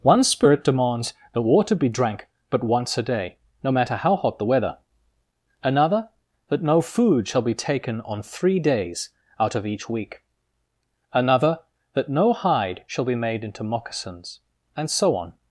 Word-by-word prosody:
One 255 - +7
spirit 145 - +5
demands 125 -4 +1 0.2
that 120 - 0
water 210 - +4
be 140 -9 +1
drank 115 -3 -2 0.2
but - - 0
once 120 +2 0
a 120 - 0
day, 110 -6 -4 0.3
no 135 - 0
matter 125 -1 +1
how 195 - +3
hot - - -2
the 105 - -3
weather; 130 +3 +1 0.8
another 155 +12 +2 0.4
that 145 +3 -1
no 155 +2 +4
food 185 - +2
shall 125 +5 +1
be 115 - 0
taken 125 -2 -3
on 105 -1 -8
three 180 - 0
days 90 - -1 0.3
out 110 +3 +1
of 105 -2 -4
each 105 +1 -6
week; 115 -3 -7 0.9
another 130 +6 +3 0.4
that 135 +1 -1
no 195 +12 +4
hide 180 - -1
shall 135 -5 -4
be 125 - 0
made 115 -2 -3
into 110 0 -10
moccasins, 100 -5 -7 0.4
and - - -4
so - - +3
on. - - -8
125 Hz, 165 wpm, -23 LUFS, 115-150 Hz, 0.9 s, One